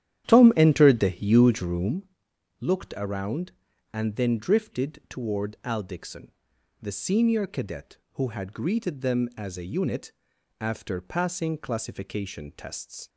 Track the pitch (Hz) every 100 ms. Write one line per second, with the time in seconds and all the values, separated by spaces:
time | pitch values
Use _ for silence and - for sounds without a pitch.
0 | _ _ - 240 233 160 160 147 147 117
1 | 95 87 101 117 123 107 87 87 95 175
2 | - _ _ _ _ _ 131 185 - -
3 | 101 98 98 139 180 _ _ _ _ 110
4 | 110 104 123 117 135 214 - - 147 -
5 | _ - 113 104 104 104 120 113 92 87
6 | - - 123 _ _ _ _ _ 104 -
7 | - 208 233 220 190 - 101 78 - -
8 | _ - 131 107 95 - 135 220 180 139
9 | 131 123 120 - 101 90 87 151 160 127
10 | - _ _ _ _ _ 110 110 - 90
11 | - 175 180 - 160 160 - 113 - 98
12 | 98 107 98 - 76 - 78 - - -
13 | -